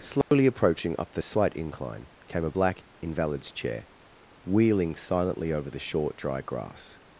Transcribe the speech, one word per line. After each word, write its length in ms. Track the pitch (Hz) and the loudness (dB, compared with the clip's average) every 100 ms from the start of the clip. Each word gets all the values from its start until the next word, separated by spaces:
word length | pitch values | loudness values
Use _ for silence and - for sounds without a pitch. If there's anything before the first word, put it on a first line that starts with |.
Slowly 460 | - 139 - 143 135 | 0 0 4 6 4
approaching 480 | - 95 82 87 76 | 6 2 4 -2 -2
up 140 | - | -4
the 100 | - | -2
slight 360 | - 107 98 | 0 2 2
incline 520 | - 80 69 64 53 60 - - | 0 -8 -6 -8 -8 -14 -20 -6
came 180 | 90 | -2
a 80 | 80 | 0
black 340 | 90 92 95 - - | 2 2 0 -14 -10
invalid's 500 | 85 78 78 71 - | -6 -2 -2 -2 -6
chair, 360 | - 62 57 - - - - - - | -6 -6 -6 -10 -20 -20 -20 -20 -16
wheeling 500 | - 101 113 101 85 | 0 4 6 4 2
silently 600 | 80 - 90 90 - 82 | -2 0 2 2 0 -2
over 160 | 76 69 | -2 -4
the 80 | 67 | -8
short 400 | - 82 76 - | -4 -2 -2 -4
dry 240 | 76 67 | -4 -4
grass. 580 | - 62 50 - - - - | -6 -8 -8 -12 -16 -16 -20